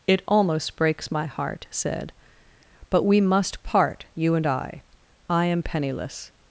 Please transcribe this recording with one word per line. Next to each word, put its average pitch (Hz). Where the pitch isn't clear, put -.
It 190
almost 185
breaks 160
my 156
heart," -
said," -
but 180
we 202
must 190
part, -
you 165
and 160
I. -
I 170
am 175
penniless. 139